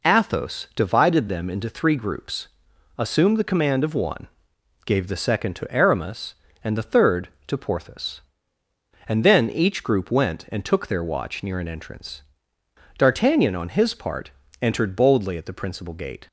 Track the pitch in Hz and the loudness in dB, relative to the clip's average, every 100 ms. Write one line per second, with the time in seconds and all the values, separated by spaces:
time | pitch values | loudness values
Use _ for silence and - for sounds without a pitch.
0 | 160 214 202 85 60 - - - 101 117 | 4 2 2 -4 -4 -10 -12 -2 2 4
1 | 160 165 101 87 90 95 110 - 160 147 | 4 2 0 -4 -4 -6 -6 -2 0 0
2 | 104 76 - - - _ _ _ _ - | -2 -6 -8 -12 -12 _ _ _ _ -6
3 | 113 - 185 220 - 180 147 135 156 156 | -2 4 4 4 0 0 2 0 0 -2
4 | 85 - - _ _ _ _ _ - 98 | -4 -6 -14 _ _ _ _ _ -2 0
5 | 92 90 - 110 104 87 - 123 185 110 | 0 -4 -2 -2 -2 -6 -6 2 2 2
6 | 82 - - _ _ _ 110 107 - 254 | -2 -10 -16 _ _ _ -4 -4 0 4
7 | 151 87 95 _ - 139 - 87 - - | 4 2 -4 _ -8 -6 -4 -4 -6 -12
8 | - - _ _ _ _ _ _ _ _ | -12 -12 _ _ _ _ _ _ _ _
9 | - 110 143 196 113 - 185 - - 101 | -2 2 6 6 4 0 0 -2 0 0
10 | 90 123 110 80 - 107 - 190 - 92 | 0 0 0 -4 -6 -8 -2 -2 0 -4
11 | 85 71 - - 101 92 85 80 - - | -2 -4 -6 -8 -6 -4 -6 -8 -12 -16
12 | - - _ _ _ _ _ _ _ - | -16 -18 _ _ _ _ _ _ _ 2
13 | 135 - 254 320 127 92 87 131 226 - | 4 4 2 4 2 0 -2 0 0 0
14 | - 73 - _ _ _ 117 113 107 92 | -4 -4 -6 _ _ _ -2 0 -2 4
15 | 131 135 95 87 78 87 98 87 85 82 | 4 4 0 -6 -8 -8 -8 -8 -10 -8
16 | 69 62 - | -10 -10 -14